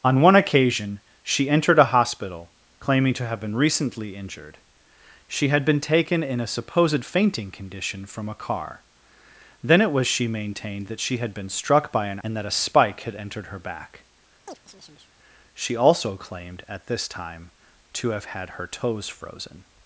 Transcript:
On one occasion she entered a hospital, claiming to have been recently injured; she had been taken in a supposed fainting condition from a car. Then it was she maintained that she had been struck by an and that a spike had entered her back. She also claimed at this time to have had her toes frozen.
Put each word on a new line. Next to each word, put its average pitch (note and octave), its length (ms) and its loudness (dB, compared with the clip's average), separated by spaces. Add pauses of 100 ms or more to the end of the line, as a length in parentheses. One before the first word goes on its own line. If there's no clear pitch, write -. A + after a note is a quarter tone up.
On C3 180 6
one F3+ 140 10
occasion B2 640 4 (220)
she - 280 -2
entered D3+ 280 6
a C3 140 8
hospital, F#2+ 580 0 (300)
claiming C3 340 2
to A#2+ 140 -4
have A2+ 120 -4
been G#2+ 160 -6
recently A#2 600 -2
injured; F2+ 420 -14 (680)
she - 220 0
had D3 140 2
been D3 160 4
taken E3 440 2
in B2+ 180 -2
a A#2 60 -4
supposed D3 580 0
fainting F3+ 480 0
condition G2 540 -10
from G#2 240 -10
a G#2+ 60 -8
car. - 500 -8 (760)
Then D#3+ 200 6
it G#3 100 2
was C3 160 2
she A#2+ 220 -2
maintained G#2 580 -6
that A2 140 -10
she B2+ 160 -2
had A2+ 180 -6
been F#2+ 140 -10
struck - 420 0
by G#2+ 160 0
an G2 180 -8
and A2 100 -6
that G#2+ 120 -6
a G2 100 -4
spike - 460 2
had A2 140 -10
entered G#2 320 -12
her G2 100 -12
back. E2+ 460 -14 (1500)
She - 220 -6
also A#2+ 400 4
claimed F2+ 520 -14
at G2+ 200 -12
this A#2 200 -4
time E2 440 -12 (420)
to - 160 -4
have G#2 140 -6
had F#2 260 -10
her - 160 -10
toes A2 420 -4
frozen. - 560 -16 (220)